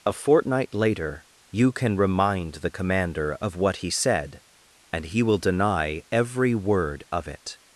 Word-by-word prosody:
A 105 - +1
fortnight 130 - +2
later 100 -9 -1 0.2
you 125 +6 +4
can 120 -5 -1
remind 95 -4 +1
the - - -5
commander 90 -5 -2
of 105 -4 -5
what 95 +1 +1
he 90 - -6
said, - - 0 0.5
and 80 -1 -4
he 115 +8 +1
will 110 -3 +3
deny 90 -4 0
every 120 +2 +2
word 95 - -1
of - - -4
it. - - -11
100 Hz, 155 wpm, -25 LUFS, 85-110 Hz, 0.5 s, you